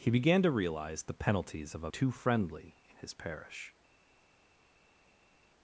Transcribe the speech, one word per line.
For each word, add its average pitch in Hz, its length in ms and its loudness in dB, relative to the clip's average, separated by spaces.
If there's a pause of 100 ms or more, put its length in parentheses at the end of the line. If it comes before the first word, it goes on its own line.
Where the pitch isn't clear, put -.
He - 80 2
began 139 320 6
to 175 100 4
realize 80 520 -2
the - 100 -8
penalties 82 640 -2
of 80 80 -8
a 80 100 -6
too 131 180 0
friendly 104 680 -2 (100)
in - 80 -20
his - 180 -14
parish. - 640 -12 (1900)